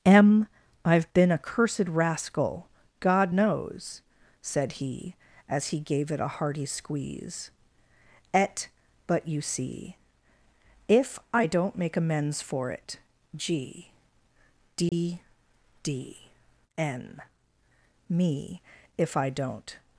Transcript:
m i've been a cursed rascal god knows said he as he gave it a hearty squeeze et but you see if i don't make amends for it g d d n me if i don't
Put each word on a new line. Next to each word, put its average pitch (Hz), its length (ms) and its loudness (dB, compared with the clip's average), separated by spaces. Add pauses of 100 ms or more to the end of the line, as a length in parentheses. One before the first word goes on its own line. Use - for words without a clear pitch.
m 208 420 10 (360)
i've 165 300 2
been 180 180 6
a 160 60 2
cursed 214 500 -2
rascal 160 800 -4 (340)
god 185 320 2
knows - 680 -2 (380)
said - 340 -4
he 135 420 -10 (340)
as 143 200 -4
he 156 100 -4
gave 147 320 -2
it 143 80 -4
a - 160 -4
hearty 147 300 -4
squeeze - 840 -10 (840)
et - 360 0 (400)
but 170 180 0
you 151 160 -4
see - 540 -8 (920)
if 247 320 4 (120)
i 170 140 2
don't 180 320 0
make 170 160 -2
amends 156 460 0
for 127 320 -6
it - 240 -14 (400)
g 156 560 -6 (800)
d 170 460 -2 (640)
d - 480 -10 (440)
n 143 460 -6 (840)
me 175 540 -2 (340)
if - 180 0
i 135 140 0
don't 131 480 -8 (220)